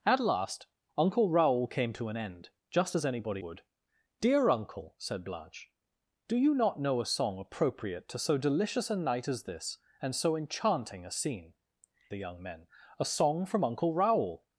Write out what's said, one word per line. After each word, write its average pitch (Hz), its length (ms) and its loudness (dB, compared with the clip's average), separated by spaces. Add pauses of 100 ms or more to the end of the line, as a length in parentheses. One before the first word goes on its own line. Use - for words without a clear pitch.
At 262 140 4
last 123 480 -2 (300)
Uncle 185 320 4
Raoul 143 380 4
came 120 260 -2
to 113 160 -4
an 110 80 -4
end, 92 320 -8 (220)
just 180 260 2
as 147 80 2
anybody 110 400 -2
would. 85 200 -10 (580)
Dear 262 300 4
uncle," 110 480 -2
said 95 260 -6
Blanche,' 82 480 -10 (580)
do 233 100 0
you 285 160 6
not 220 260 2
know 135 220 2
a 101 40 -2
song 101 320 -2
appropriate 101 720 -2
to 127 100 -8
so 147 200 0
delicious 147 500 0
a 214 80 0
night 127 320 -2
as 127 140 -4
this, - 340 -10 (240)
and 131 140 -4
so 160 220 2
enchanting 147 680 -2
a 87 60 -10
scene?"" 92 420 -6 (560)
The 101 80 -6
young 90 240 -8
men, 85 260 -12 (320)
"a 151 60 0
song 160 400 0
from 190 180 0
Uncle 135 300 0
Raoul 165 500 2 (160)